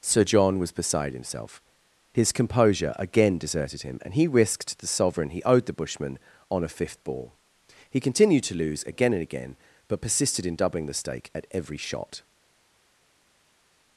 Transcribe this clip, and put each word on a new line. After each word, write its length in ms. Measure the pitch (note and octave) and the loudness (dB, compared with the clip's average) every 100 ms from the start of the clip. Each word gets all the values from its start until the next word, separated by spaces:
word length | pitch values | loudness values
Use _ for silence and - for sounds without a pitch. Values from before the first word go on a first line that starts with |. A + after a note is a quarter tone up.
Sir 200 | - A#2 | 2 4
John 340 | G2 G#2+ F#2+ F#2+ | 6 6 4 2
was 140 | F2 | -2
beside 420 | - E2+ D#2+ C#2+ | -4 -2 -2 -2
himself; 480 | B1+ B1 B1 A1 - _ _ _ _ _ | -6 -10 -10 -12 -16 _ _ _ _ _
his 200 | - A2+ | 0 0
composure 640 | - A#2+ B2 A2 F2+ D#2 - | 2 0 6 6 6 -2 -4
again 400 | F#2 A2+ G#2+ F2 | 0 4 4 4
deserted 460 | D2+ E2 C2+ C#2+ | -2 -4 -4 -6
him, 180 | C#2 B1 | -10 -10
and 120 | - | -4
he 140 | G#2+ E3+ | 0 4
risked 500 | B2+ G#2+ - - - | 6 4 0 -8 -10
the 100 | F#2+ | -6
sovereign 400 | - F#2 E2+ D2 | 0 0 0 -4
he 160 | F2 | -2
owed 220 | - B2+ G2+ | 2 2 2
the 80 | |
bushman 440 | D#2+ D#2 - C#2+ C2+ _ _ _ | -6 -8 -6 -8 -8 _ _ _
on 140 | F#2 | -4
a 60 | E2 | -4
fifth 340 | - E2+ - | -6 -8 -8
ball. 320 | - C2 B1 _ _ _ _ _ _ | -10 -10 -10 _ _ _ _ _ _
He 80 | C3+ | -4
continued 460 | C3+ B2 G#3 C#3+ | -2 4 6 6
to 100 | - | 2
lose 300 | E2+ D#2+ D2+ | -4 -4 -4
again 280 | - D#2+ B2 | -10 0 0
and 80 | G2 | 0
again, 360 | D#2+ C2+ B1+ C2+ _ _ _ | -4 -8 -12 -16 _ _ _
but 120 | G2+ | -6
persisted 460 | A2 - C#3 - F2+ | -4 -2 -2 -2 -4
in 80 | |
doubling 320 | E2 F#2 E2+ D2+ | -2 -2 -2 -6
the 60 | |
stake 380 | C2+ - B1 - | -8 -8 -10 -10
at 120 | - - | -12 -6
every 260 | F#2 C#2+ D2+ | -8 -6 -10
shot. 460 | - - - - _ _ _ _ _ _ _ _ _ _ _ _ _ _ _ _ _ | -8 -8 -10 -16 _ _ _ _ _ _ _ _ _ _ _ _ _ _ _ _ _